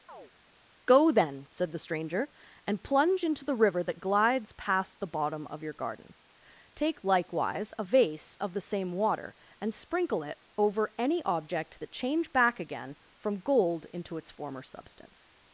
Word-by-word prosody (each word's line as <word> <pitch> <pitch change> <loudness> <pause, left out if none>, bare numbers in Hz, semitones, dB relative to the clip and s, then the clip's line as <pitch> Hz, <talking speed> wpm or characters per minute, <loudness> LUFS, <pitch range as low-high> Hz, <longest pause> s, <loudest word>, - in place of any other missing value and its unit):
"Go, 285 +6 +9
then," 140 - +2
said 180 -2 -1
the 170 - -5
stranger, 165 - -2 0.4
"and 205 -1 -2
plunge 325 +7 +3
into 310 -4 -1
the 285 -1 0
river 200 -6 +4
that 170 - -5
glides 215 +5 +3
past 190 -1 0
the 200 - -5
bottom 155 -2 -3
of 150 +1 -11
your 155 -1 -7
garden. - - -8 0.6
Take 305 -3 -2
likewise 190 +2 0
a 215 - -3
vase 180 -7 +3
of 200 -2 -5
the 200 - -3
same 190 -2 0
water, 210 +4 -1 0.3
and 215 +1 0
sprinkle 345 - +1
it 145 - -9 0.2
over 210 +1 +2
any 300 +8 +1
object 160 0 -3
that - - -11
change 300 +6 -1
back 240 -4 +5
again 145 -3 -9 0.2
from 205 -2 -4
gold 175 - +2
into 175 -1 -8
its 160 - -4
former 135 -3 -10
substance. - - -8
195 Hz, 160 wpm, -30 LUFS, 165-250 Hz, 0.6 s, Go